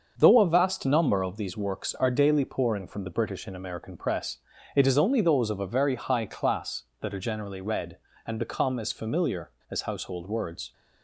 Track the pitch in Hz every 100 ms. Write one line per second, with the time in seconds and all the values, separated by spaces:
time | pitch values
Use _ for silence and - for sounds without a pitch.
0 | _ - 156 240 185 170 180 - 135 147
1 | 151 98 92 104 98 92 101 95 - -
2 | 131 123 143 151 135 - 123 104 92 104
3 | 92 101 104 95 - 92 92 87 - 87
4 | - 95 - - _ - - - 135 131
5 | 196 269 170 143 110 98 95 123 139 123
6 | - 120 107 - 131 101 - - _ _
7 | 107 98 110 110 101 98 95 92 87 -
8 | _ _ - 113 113 - 135 127 107 -
9 | 110 151 156 92 80 _ _ 98 - 101
10 | - 90 92 113 90 82 - _ _ _